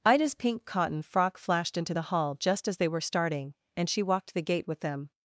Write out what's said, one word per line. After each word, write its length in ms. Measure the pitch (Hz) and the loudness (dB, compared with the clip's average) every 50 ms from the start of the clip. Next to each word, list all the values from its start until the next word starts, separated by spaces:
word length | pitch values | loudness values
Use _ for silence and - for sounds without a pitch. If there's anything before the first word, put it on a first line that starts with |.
| _ | _
Ida's 300 | 220 254 294 311 294 - | 6 6 6 4 0 -2
pink 320 | _ - 240 226 220 _ | _ 0 -2 -2 -2 _
cotton 380 | - - 190 170 - 156 156 156 | -4 -2 0 0 0 -2 -6 -6
frock 340 | - - 190 180 185 - | -2 0 2 2 2 -2
flashed 400 | - - - 175 170 170 - - | -6 -2 0 0 0 0 -2 -4
into 160 | 180 165 - | -4 -4 -2
the 160 | 165 165 160 | -4 -4 -2
hall 260 | - 185 170 156 147 143 | 0 0 0 0 0 -2
just 340 | - - 185 196 - - | -2 0 0 0 0 -2
as 100 | 220 185 | -4 -2
they 100 | - 180 | 0 -2
were 140 | 160 165 160 | 0 0 -2
starting, 520 | - - - 180 170 165 156 143 135 139 143 _ _ _ _ | -4 -2 -2 0 0 0 -2 -4 -6 -10 -14 _ _ _ _
and 140 | - 175 165 | -4 -2 -2
she 120 | - 214 | 0 -2
walked 300 | 202 185 185 190 _ - | 0 0 0 0 _ -4
the 100 | - 180 | -6 -4
gate 240 | 156 - 175 170 - | -2 0 -2 -2 -2
with 140 | - 156 _ | -6 -8 _
them. 300 | - 151 143 139 147 147 _ _ _ _ | -4 -6 -6 -6 -10 -12 _ _ _ _